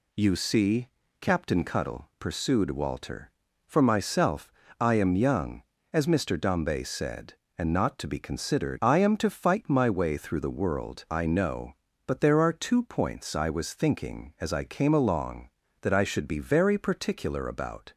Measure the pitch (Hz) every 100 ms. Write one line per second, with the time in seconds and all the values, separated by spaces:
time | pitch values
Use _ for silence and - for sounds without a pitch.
0 | _ - 104 87 - 117 98 113 123 _
1 | _ _ - 180 - 90 80 110 67 60
2 | - _ 90 - - 123 80 69 71 64
3 | - 57 - _ _ _ _ 160 127 107
4 | - - 151 73 - _ _ - 117 110
5 | 95 90 131 120 64 58 _ _ _ 165
6 | 147 147 - 87 101 90 78 71 64 -
7 | 69 57 55 - _ - 82 82 131 -
8 | 73 71 - 71 - 143 67 65 113 160
9 | 202 214 214 - 180 202 - 131 123 90
10 | 82 73 - 78 71 65 92 69 57 -
11 | - 82 82 87 90 62 62 - _ _
12 | - 131 151 151 165 160 - 240 240 -
13 | 78 55 - - 80 78 78 - 156 120
14 | 58 57 64 _ - 73 73 - 143 156
15 | 117 80 62 60 60 _ _ _ 107 95
16 | 98 - 76 76 67 151 196 202 - 180
17 | - - 85 71 62 65 64 55 -